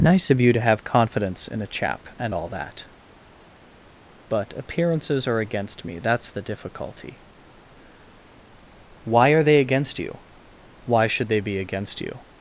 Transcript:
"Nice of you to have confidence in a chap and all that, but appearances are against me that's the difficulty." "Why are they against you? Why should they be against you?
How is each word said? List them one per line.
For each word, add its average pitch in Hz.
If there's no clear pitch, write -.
"Nice 170
of 127
you 120
to 113
have 113
confidence 104
in 113
a 101
chap -
and 113
all 85
that, -
but 104
appearances 160
are 117
against 107
me 87
that's 117
the 101
difficulty." -
"Why 117
are 156
they 147
against 135
you? 50
Why 113
should 110
they 107
be 101
against 95
you? -